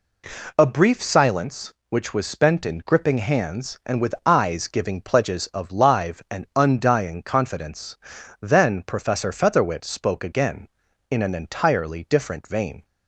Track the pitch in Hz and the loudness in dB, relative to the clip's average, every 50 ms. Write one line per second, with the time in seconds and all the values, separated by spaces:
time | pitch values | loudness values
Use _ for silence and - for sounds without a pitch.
0 | _ _ _ _ - - - - - - _ - 156 135 113 143 180 226 247 - | _ _ _ _ -18 -16 -16 -14 -16 0 _ 4 4 4 6 4 4 4 4 0
1 | - - - 160 143 127 98 87 87 - - - - - _ _ _ _ - 117 | -4 2 4 4 6 6 2 0 -4 -6 -8 -12 -16 -16 _ _ _ _ -2 -2
2 | - - - 104 95 - - _ 147 151 165 165 - 90 82 82 - - 160 165 | -2 -2 -4 -4 -4 -4 0 _ 4 4 4 2 -2 -6 -6 -6 -2 0 0 2
3 | - 151 135 120 101 131 147 123 92 78 85 113 131 - - _ _ - 127 117 | 2 0 -2 0 0 0 0 -2 -2 -4 -6 -8 -10 -10 -14 _ _ -4 -2 -2
4 | 117 113 - - _ - - 135 107 87 85 82 - - - 113 95 104 95 90 | 0 -2 -4 -2 _ 4 4 4 2 0 -2 -6 -8 -4 -4 -4 -2 -2 -6 -8
5 | _ - - 123 110 - 92 85 - - - 98 90 82 92 101 127 139 135 104 | _ 2 2 2 2 2 -4 -6 -6 -8 -8 -10 -8 -6 0 4 4 4 4 2
6 | 87 85 85 - - _ 107 95 - _ _ 135 143 143 131 120 127 123 123 113 | -2 -6 -8 -12 -12 _ -10 -10 -10 _ _ 2 4 4 2 4 4 2 2 2
7 | 98 87 82 87 - - - 131 127 - - 85 80 76 80 - - - - _ | -2 -4 -8 -10 -8 -2 0 0 0 -2 -6 -8 -8 -10 -12 -14 -16 -16 -18 _
8 | _ - - - - - - _ - 101 135 190 180 120 101 92 - - - 104 | _ -20 -20 -20 -20 -20 -18 _ 0 4 4 4 4 4 0 -4 -6 -6 -8 -4
9 | - - 104 - - 98 - - - 208 - 147 101 85 82 76 - - - - | -2 -2 -2 -2 -2 -6 -2 0 0 2 4 2 2 2 -2 -6 -8 -10 -12 -4
10 | - 107 92 - - 90 - - 139 110 71 - - _ _ _ _ _ _ _ | -2 -2 -2 -2 -6 -6 -2 -2 -2 -2 -4 -8 -16 _ _ _ _ _ _ _
11 | _ _ 135 117 104 98 92 85 82 - - - - 165 139 92 80 78 80 82 | _ _ -2 -2 0 -2 -2 -6 -8 -10 -6 0 2 2 2 2 -2 -4 -8 -10
12 | - _ 147 143 - - 87 76 - - 101 110 107 76 - - _ _ _ _ | -2 _ 0 0 0 -2 -10 -12 -8 -6 -4 -4 -4 -4 -8 -14 _ _ _ _
13 | _ | _